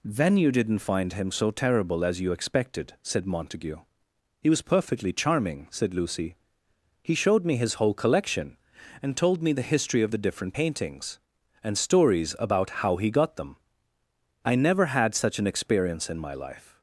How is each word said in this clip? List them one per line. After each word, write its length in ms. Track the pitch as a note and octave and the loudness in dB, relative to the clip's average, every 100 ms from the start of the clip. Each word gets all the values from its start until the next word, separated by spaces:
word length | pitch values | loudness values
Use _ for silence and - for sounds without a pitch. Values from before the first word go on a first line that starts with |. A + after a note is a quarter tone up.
"Then 320 | G#2+ G#2+ E3 | -6 0 4
you 160 | G3+ D#3 | 6 4
didn't 360 | B2 A2 G#2+ - | 4 2 0 0
find 260 | F#2+ F2+ | 0 0
him 180 | F#2+ F#2+ | -2 -4
so 200 | - A2 | 0 -2
terrible 520 | - B2+ A#2+ F2+ E2+ | 0 2 2 2 0
as 160 | F2 F2 | 0 0
you 120 | F#2 | -2
expected," 640 | F2 - C3 B2 - C#2+ - | -2 0 -2 -2 -8 -10 -12
said 240 | - G#2 F#2 | -4 -4 -2
Montague. 500 | E2+ D#2+ E2 D#2+ D#2 _ _ _ _ _ _ | -4 -6 -10 -8 -10 _ _ _ _ _ _
"He 100 | D3+ | 2
was 140 | D#3 | 2
perfectly 500 | - F#3 - - F#2+ | 2 0 2 -4 -2
charming," 540 | - D3 E3 F#2+ C#2+ D2+ | -2 0 0 0 -6 -12
said 240 | - G#2 | -4 -2
Lucy. 420 | F2+ E2+ - E2 - _ _ _ _ _ _ | -2 -4 -4 -8 -10 _ _ _ _ _ _
"He 100 | - | -4
showed 320 | D#3+ F#3+ A3 | 0 4 2
me 120 | E3+ B2+ | 2 0
his 180 | A#2 | -2
whole 180 | - G#2+ | 2 0
collection 640 | G2+ A#2 E3 G3 - C#2+ - _ - - - | 2 2 2 0 -6 -6 -14 _ -20 -20 -8
and 120 | C#3 | -6
told 280 | C3 F3 F3+ | 0 0 2
me 100 | D#3+ | 0
the 180 | C#3 B2 | 0 0
history 300 | D3+ - B2 | 0 2 0
of 140 | G#2+ | 2
the 60 | A2 | 0
different 360 | G2+ - F#2+ | -2 -4 -8
paintings, 720 | - E3 C#3+ E2 C#2 - - _ _ _ _ | -2 -4 -4 -8 -8 -14 -14 _ _ _ _
and 160 | A2 G#2 | -6 -4
stories 560 | - F#3 D3 F2 D#2+ - | 4 6 6 4 0 -6
about 440 | A2 G2 F#2+ - | 0 0 0 -2
how 120 | G#2 F2+ | 0 0
he 160 | G#2+ | 0
got 240 | C#3 D#3+ - | 2 0 -4
them. 200 | C#2+ - _ _ _ _ _ _ _ _ | -12 -14 _ _ _ _ _ _ _ _
I 120 | A#2 B2 | 0 2
never 300 | D3+ F#3+ E3+ | 2 2 2
had 280 | C3 A2+ | 2 2
such 240 | - A2+ - | 2 -2 0
an 80 | G2+ | -2
experience 640 | - - G#2+ F#2 E2 - | -2 0 0 2 -2 -6
in 80 | E2 | -8
my 160 | D2+ | -8
life." 380 | C#2 C2+ B1+ - _ | -10 -12 -14 -20 _